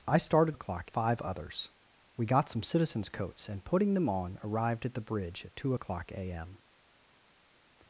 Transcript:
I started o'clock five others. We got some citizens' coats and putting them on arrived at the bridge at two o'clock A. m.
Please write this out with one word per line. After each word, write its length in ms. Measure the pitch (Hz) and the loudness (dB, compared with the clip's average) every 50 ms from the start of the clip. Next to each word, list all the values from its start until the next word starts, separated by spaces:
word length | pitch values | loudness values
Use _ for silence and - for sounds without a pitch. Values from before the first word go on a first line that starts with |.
| _ | _
I 100 | - 131 | 4 4
started 400 | 165 - - - 156 165 160 | 4 4 6 6 6 6 6
o'clock 400 | 147 - - - 92 85 87 | 2 -6 -6 -6 -6 -6 -6
five 340 | - - 117 113 113 117 - | -4 -2 0 2 2 2 0
others. 480 | - 95 92 80 78 87 - - - - - _ _ _ _ _ _ _ _ | 0 -6 -6 -6 -8 -8 -8 -8 -8 -8 -12 _ _ _ _ _ _ _ _
We 80 | - 117 | -4 0
got 240 | 107 127 139 139 | 4 4 2 2
some 140 | - - 117 | 2 -4 -2
citizens' 480 | 101 - - 165 165 - - 117 98 - | 0 2 4 4 2 2 0 -2 -4 -4
coats 400 | - - 101 85 - - - - | -4 -4 -6 -6 -6 -8 -8 -8
and 160 | 104 95 - | -8 -8 -2
putting 280 | - 175 185 208 202 196 | 0 2 4 4 4 4
them 140 | 190 170 | 2 2
on 300 | 117 95 95 90 90 95 - | 2 2 0 -2 -4 -6 -8
arrived 440 | - 107 104 110 113 120 117 113 - | -4 -2 0 2 2 2 0 0 -4
at 80 | 123 - | -4 -4
the 80 | 123 | -6
bridge 420 | 107 - 113 104 95 85 87 - - | -4 -2 -2 -2 -2 -4 -6 -10 -12
at 120 | - _ | -12 _
two 180 | - - 135 | -4 -2 -2
o'clock 400 | 127 120 - - 95 85 - - | -2 -2 -2 -4 -6 -6 -6 -8
A. 200 | - 98 95 92 | -8 -8 -6 -6
m. 280 | 87 85 82 87 95 - _ _ _ _ _ _ _ _ _ _ _ _ _ _ _ _ _ _ _ _ _ _ _ _ - | -6 -8 -8 -10 -14 -18 _ _ _ _ _ _ _ _ _ _ _ _ _ _ _ _ _ _ _ _ _ _ _ _ -20